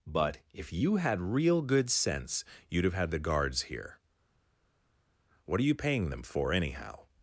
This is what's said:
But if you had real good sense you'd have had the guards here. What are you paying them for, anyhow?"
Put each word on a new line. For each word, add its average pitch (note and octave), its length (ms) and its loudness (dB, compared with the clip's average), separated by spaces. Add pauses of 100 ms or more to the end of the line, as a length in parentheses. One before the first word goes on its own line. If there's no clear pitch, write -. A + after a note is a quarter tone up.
But D2+ 340 0 (140)
if F#2 200 -10
you D3 220 2
had B2+ 260 0
real D#3 400 2
good C3 280 2
sense - 540 -2 (280)
you'd E2+ 140 2
have F2+ 100 2
had F2+ 160 0
the D#2+ 80 -2
guards D2 440 0
here. - 360 -10 (1500)
What F2+ 120 2
are C3+ 80 4
you D3 80 4
paying B2+ 360 0
them B1 120 -8
for, C#2+ 300 0
anyhow?" C#2 540 -4 (160)